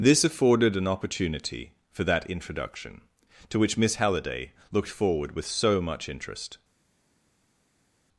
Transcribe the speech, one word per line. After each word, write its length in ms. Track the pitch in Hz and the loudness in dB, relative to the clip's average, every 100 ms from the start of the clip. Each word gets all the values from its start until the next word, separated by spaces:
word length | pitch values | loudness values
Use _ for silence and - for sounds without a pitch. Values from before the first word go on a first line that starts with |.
This 220 | 117 147 | 6 6
afforded 520 | 160 - 131 117 113 | 2 2 4 6 4
an 120 | 98 95 | 2 -2
opportunity 840 | 95 98 - 87 78 - 60 58 _ _ | -2 -4 -2 -2 -2 -8 -10 -14 _ _
for 120 | - | -4
that 220 | 90 82 - | 0 0 0
introduction 720 | 90 - 73 58 - 57 - _ _ _ _ - | -10 -8 -8 -8 -10 -16 -18 _ _ _ _ -4
to 100 | 107 | 0
which 180 | 107 - | 2 4
Miss 240 | 110 - | 2 2
Halliday 540 | 107 87 - 64 64 _ _ | 0 0 -2 -8 -10 _ _
looked 160 | 104 - | -2 -2
forward 480 | - 101 80 71 | -2 0 0 -2
with 100 | 69 | -6
so 380 | - - 113 98 | -6 0 2 2
much 260 | 85 - - | -2 -6 -8
interest. 520 | 67 - - - - _ _ _ _ _ _ _ _ _ _ _ _ _ _ _ | -10 -12 -12 -14 -16 _ _ _ _ _ _ _ _ _ _ _ _ _ _ _